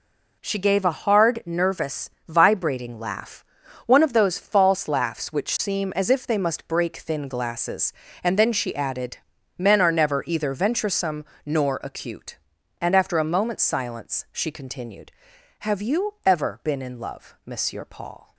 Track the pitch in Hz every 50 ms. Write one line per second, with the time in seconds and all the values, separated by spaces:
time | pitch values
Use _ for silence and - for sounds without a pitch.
0 | _ _ _ _ _ _ _ _ - - - 202 175 202 202 202 190 180 143 -
1 | - 202 202 208 220 233 233 226 - 170 170 175 180 190 190 - 143 139 - -
2 | - - _ _ _ - 156 165 170 202 220 185 165 156 131 120 123 120 120 110
3 | 113 107 98 - - - - - _ _ _ _ _ - - - - - 247 285
4 | 311 302 226 233 208 190 175 - - _ - 202 190 190 196 - - - 147 135
5 | 123 117 113 - - - - 147 - - - - - 208 196 196 196 190 - 185
6 | 190 190 262 262 - - 233 202 190 170 160 - _ _ 160 170 170 170 - -
7 | - - 160 147 143 135 131 123 123 117 117 - - - 104 80 - - _ -
8 | - - - - - 180 190 196 220 240 220 - - 202 - 143 143 135 127 127
9 | 127 123 - - _ _ _ _ _ _ _ - 180 196 214 208 185 170 165 165
10 | 151 143 143 139 - - 170 156 151 135 135 135 180 220 240 - - 202 - -
11 | - 160 151 151 151 _ - _ _ 147 151 160 143 139 135 - - 139 _ -
12 | - 127 104 76 _ - - _ _ _ _ _ _ _ _ _ 170 175 185 190
13 | 185 - 180 160 151 156 165 190 220 240 226 - - - - 139 127 123 117 117
14 | - - - - - _ _ - - 160 - - 135 123 - 135 120 120 98 -
15 | 80 - _ _ _ _ - _ _ _ _ _ - 214 208 185 208 220 285 349
16 | 403 415 _ _ _ 190 180 151 147 113 98 - _ 156 143 135 131 127 127 117
17 | 113 85 57 - - - _ _ _ - 123 - - - - 101 - _ - -
18 | - - - - - _ _